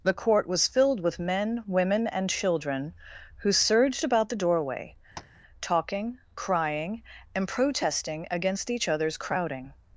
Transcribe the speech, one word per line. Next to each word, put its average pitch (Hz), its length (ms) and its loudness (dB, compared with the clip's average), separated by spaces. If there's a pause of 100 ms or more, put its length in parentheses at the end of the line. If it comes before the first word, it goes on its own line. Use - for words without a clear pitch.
The 185 120 2
court 214 320 2
was 175 200 0
filled 269 320 4
with 170 200 0
men, 208 480 -2
women, 190 400 2
and 190 200 -2
children, 147 680 -2 (400)
who - 160 0
surged 240 520 4
about 233 260 2
the 220 120 -2
doorway, 165 540 0 (640)
talking, 202 560 -2 (180)
crying, 165 680 -2 (320)
and 190 120 -2
protesting 170 840 -2
against 190 400 -2
each 240 180 -2
other's 156 300 0
crowding. 139 560 -4 (220)